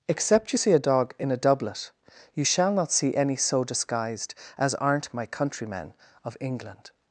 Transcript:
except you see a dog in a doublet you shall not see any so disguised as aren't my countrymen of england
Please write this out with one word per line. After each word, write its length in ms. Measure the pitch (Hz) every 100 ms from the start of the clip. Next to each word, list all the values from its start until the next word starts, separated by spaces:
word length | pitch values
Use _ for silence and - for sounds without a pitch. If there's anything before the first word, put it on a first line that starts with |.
| -
except 440 | 160 - 214 220
you 60 |
see 180 | 254 220
a 60 | 156
dog 340 | 139 131 123 -
in 120 | 139
a 60 | 127
doublet 540 | 139 135 110 98 - _ _ - -
you 100 | -
shall 300 | 139 - 185
not 180 | 202 165
see 220 | - 139
any 220 | 139 139 135
so 280 | - 135
disguised 720 | 123 120 - 117 113 107 - - - -
as 180 | 139
aren't 380 | - 143 143 -
my 140 | 120 110
countrymen 680 | - 143 - 110 95 78 - - _
of 120 | 120 -
england 500 | 135 123 107 98 - _ _